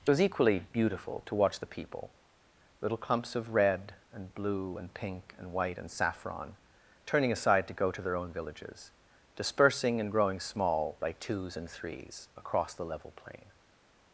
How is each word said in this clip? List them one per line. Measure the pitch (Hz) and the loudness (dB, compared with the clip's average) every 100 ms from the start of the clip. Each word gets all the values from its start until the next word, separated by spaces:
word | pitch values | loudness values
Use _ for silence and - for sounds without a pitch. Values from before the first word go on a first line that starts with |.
| - | 4
It | |
was | 143 | 4
equally | 196 - 117 95 92 | 4 6 6 6 0
beautiful | 113 113 92 - - | 2 2 2 -6 -8
to | - | -2
watch | 104 95 - | 4 4 4
the | |
people, | - - 80 - - _ _ _ _ _ _ _ | -10 -10 -8 -10 -12 _ _ _ _ _ _ _
little | 107 113 | -2 -2
clumps | - 120 117 | 0 -2 0
of | 123 113 | -6 2
red | 110 101 95 101 - _ | 6 6 4 -4 -18 _
and | - 95 | -12 -10
blue | - 101 101 95 90 | -4 -2 -2 -2 -6
and | 92 | -10
pink | - 101 92 - - | -8 -8 -8 -12 -14
and | 92 | -6
white | 90 92 90 | -2 -2 -4
and | 82 | -10
saffron, | - 87 - 92 85 78 110 _ _ _ _ | 0 0 0 -10 -8 -10 -14 _ _ _ _
turning | - 151 131 | -2 2 2
aside | 107 120 98 92 | 2 4 4 4
to | |
go | 92 95 | 0 0
to | 90 | 0
their | 92 | -2
own | 90 87 | -2 -4
villages, | 82 80 - - - - _ _ _ _ | -6 -8 -10 -14 -16 -20 _ _ _ _
dispersing | - - - 139 - 123 117 | -6 -6 6 6 6 0 0
and | 104 | 0
growing | 107 101 95 | 2 2 0
small | - 110 92 78 76 - | -6 0 0 2 -2 -4
by | 80 82 | -6 -4
twos | - 101 92 85 | -4 -4 -4 -8
and | 85 | -10
threes | - 85 65 - - - - | -8 -8 -8 -12 -16 -16 -16
across | - 95 80 | -2 0 0
the | - | -6
level | 85 78 80 - | -6 -6 -10 -18
plain. | - - - - _ _ _ _ _ | -18 -18 -20 -20 _ _ _ _ _